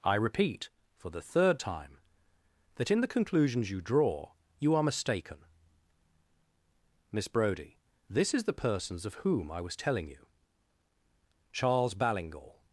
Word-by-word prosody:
I 100 - +4
repeat, 150 - 0 0.3
for 90 - -11
the 85 0 -9
third 180 +1 +4
time, 70 -5 -8 0.8
that - - -2
in 215 +3 +5
the 260 - +2
conclusions 150 - +2
you 95 -1 -5
draw 135 - +1 0.3
you 150 +1 +4
are 155 - +4
mistaken. 145 - -1 1.7
Miss 105 -2 -3
Brodie, 105 -5 -1 0.3
this 200 - +2
is 255 -6 +1
the - - +1
persons 95 -6 -3
of 105 - -7
whom 120 - -1
I 85 +1 -7
was 85 -1 -7
telling - - -2
you 70 - -20 1.2
Charles 125 -2 +2
Ballingall." 95 -8 -3
115 Hz, 135 wpm, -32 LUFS, -, 1.7 s, in